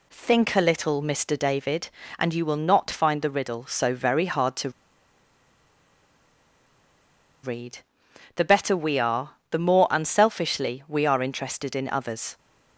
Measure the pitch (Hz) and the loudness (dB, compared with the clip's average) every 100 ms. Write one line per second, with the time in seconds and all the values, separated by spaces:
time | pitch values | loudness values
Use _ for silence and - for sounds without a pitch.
0 | _ - - 233 220 202 170 160 160 143 | _ -12 2 4 4 4 2 2 0 -2
1 | 147 143 - 147 143 139 139 160 - - | -2 -4 -2 -2 0 0 -2 -4 -6 -16
2 | - - 165 165 160 151 160 190 - - | -18 -4 -2 0 0 0 4 2 2 0
3 | 156 151 147 139 131 117 127 - 127 127 | 0 2 -2 -2 -4 -8 -8 -2 -2 0
4 | 127 139 180 156 131 - 131 - _ _ | 0 0 0 0 -2 -2 -8 -10 _ _
5 | _ _ _ _ _ _ _ _ _ _ | _ _ _ _ _ _ _ _ _ _
6 | _ _ _ _ _ _ _ _ _ _ | _ _ _ _ _ _ _ _ _ _
7 | _ _ _ _ 131 120 120 - _ _ | _ _ _ _ -10 -8 -10 -16 _ _
8 | _ - - - 170 202 - 185 156 139 | _ -20 -12 -4 4 4 4 0 2 0
9 | 117 117 139 _ _ 160 175 185 - 156 | 0 -2 -4 _ _ -2 4 4 4 2
10 | 160 - 220 - 165 - 127 127 147 151 | 0 4 4 4 -6 -4 -4 -6 -6 -2
11 | 147 135 131 131 135 - 139 135 135 135 | 0 0 -2 -6 -8 -8 -6 -6 -4 -6
12 | 120 110 - - _ _ _ | -6 -8 -10 -14 _ _ _